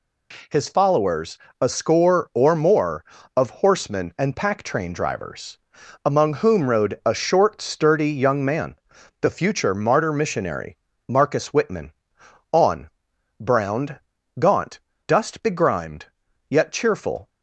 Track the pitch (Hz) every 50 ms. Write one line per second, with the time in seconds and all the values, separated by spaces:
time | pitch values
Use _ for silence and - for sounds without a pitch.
0 | _ _ _ _ _ _ - - - _ - 151 - - - 180 196 196 180 135
1 | 101 92 85 78 82 - - _ - _ _ _ 135 123 - - - - 160 165
2 | 170 180 180 175 - _ _ 120 127 151 170 160 147 170 214 143 92 87 78 76
3 | _ _ - - - _ _ 127 131 120 - - - 196 190 - - - 104 98
4 | 90 90 _ - 139 139 135 - - 202 - - - - - 123 92 87 87 95
5 | 92 69 64 57 50 50 50 - - - - _ _ _ _ - - - - _
6 | _ 147 143 147 156 156 147 - - 226 226 196 143 127 117 110 104 98 107 -
7 | _ 113 110 - - - 185 185 196 208 - - - - - _ 156 151 156 151
8 | 156 151 151 135 123 135 139 143 139 135 151 165 98 67 65 _ _ _ _ -
9 | - _ _ _ - - - - 160 208 208 - - 107 95 101 107 113 127 151
10 | 156 160 151 143 156 147 - 123 98 87 73 64 52 - - _ _ _ _ _
11 | _ - 120 131 143 139 - 120 - - - 147 143 - 92 82 71 73 _ _
12 | _ _ _ _ - - _ _ _ _ - 165 156 104 85 73 - - _ _
13 | _ _ _ _ _ _ _ _ 110 117 123 113 101 98 104 120 143 143 143 -
14 | _ _ _ _ _ _ _ - 131 190 190 107 82 - - _ _ _ _ _
15 | _ - 156 202 220 - - - - 226 180 165 170 139 107 87 82 80 76 76
16 | - _ _ _ _ _ _ _ _ _ 131 156 156 - - - - 226 196 -
17 | - 92 62 55 - _ _ _